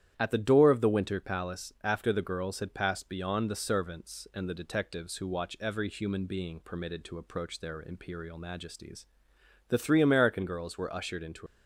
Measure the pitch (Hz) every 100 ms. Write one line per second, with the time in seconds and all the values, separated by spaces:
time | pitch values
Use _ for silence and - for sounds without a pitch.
0 | _ - 113 117 110 135 151 123 110 104
1 | 95 98 - 95 90 90 - _ 104 107
2 | 120 101 92 92 92 - 98 - 98 92
3 | - 92 92 104 110 101 - 104 87 82
4 | - - - 101 90 87 82 110 98 87
5 | 82 - 95 90 87 - 110 104 104 -
6 | 104 98 92 95 87 82 - 87 85 85
7 | - 87 80 90 85 - 82 80 78 90
8 | - 85 82 82 85 87 85 - 73 -
9 | - _ _ _ _ _ _ 123 - 156
10 | 147 135 120 98 92 85 85 - 90 90
11 | - 90 80 80 85 _